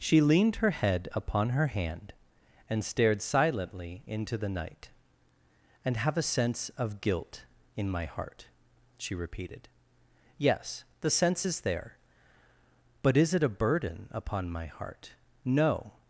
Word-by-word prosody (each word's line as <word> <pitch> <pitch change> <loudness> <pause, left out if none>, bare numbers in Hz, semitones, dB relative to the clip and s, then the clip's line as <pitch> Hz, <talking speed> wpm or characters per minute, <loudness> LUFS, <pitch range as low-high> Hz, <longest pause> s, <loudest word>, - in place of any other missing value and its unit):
She 160 - +7
leaned 170 +9 +6
her 220 -2 +3
head 95 - 0
upon 105 +2 0
her 145 +5 +2
hand 95 - -5 0.5
and 110 -1 -1
stared 110 -2 +3
silently 95 - 0
into 110 +2 -4
the 105 -2 -4
night. 90 -5 -8 1.0
"And 130 -1 +1
have 150 +9 0
a 165 - +2
sense 120 -4 0
of 110 -6 -5
guilt 95 -6 -3 0.3
in 100 - -3
my 85 -3 -3
heart," 75 - -10 0.5
she 115 -4 -5
repeated. 90 0 -9 0.7
"Yes, - - +1 0.2
the 155 - +1
sense 175 +3 +4
is 185 -4 -1
there. - - -4 1.0
But 135 -1 +5
is 160 +3 +6
it 185 -3 +3
a 150 - +6
burden 100 - -1
upon 95 -3 -5
my 85 -1 -6
heart? 70 - -12 0.3
No. 130 -5 +2
110 Hz, 140 wpm, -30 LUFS, 95-150 Hz, 1.0 s, She